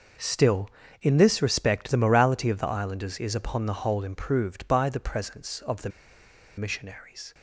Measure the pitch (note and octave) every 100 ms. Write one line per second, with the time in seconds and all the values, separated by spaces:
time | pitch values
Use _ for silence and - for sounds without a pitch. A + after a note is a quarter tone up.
0 | _ - - - C3 G2 G2+ - - -
1 | D3+ C#3+ G#3+ - C3+ - A#2 G#2 - C3
2 | A2+ A#2 B2+ C3 A#2+ G2 - G#2 G2+ F#2+
3 | F#2+ - A2+ G#2+ - A#2 G#2+ G2 A2 G#2
4 | G2 F#2+ - C3+ G2+ - - B2+ C#3 B2+
5 | - A2 G2+ - - - - A2 G2+ -
6 | - - - - - - G2+ - G2 -
7 | - - - -